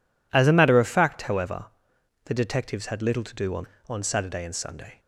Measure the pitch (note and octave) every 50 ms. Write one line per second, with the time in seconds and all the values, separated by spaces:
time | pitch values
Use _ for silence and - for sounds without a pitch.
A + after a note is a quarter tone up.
0 | _ _ _ _ _ _ - C#3 C3 D3 D#3+ E3+ D#3+ C#3 B2 B2 A2+ - - F#3+
1 | E3+ D3+ - - - - G#2 F#2+ F2+ F#2 G2 F2+ - - _ _ _ _ _ _
2 | _ _ _ _ _ - B2 A#2+ A#2+ - - C3+ - - - G2+ - - A#2 G#2+
3 | A2 A2+ A#2 B2 A2 - - - G2+ F#2 F2+ F2+ F2+ - _ _ _ - A#2+ G#2
4 | G2 - - G#2+ F#2+ F#2 F2 F2+ E2+ E2+ E2 - - - D#2+ D2+ - - - _
5 | _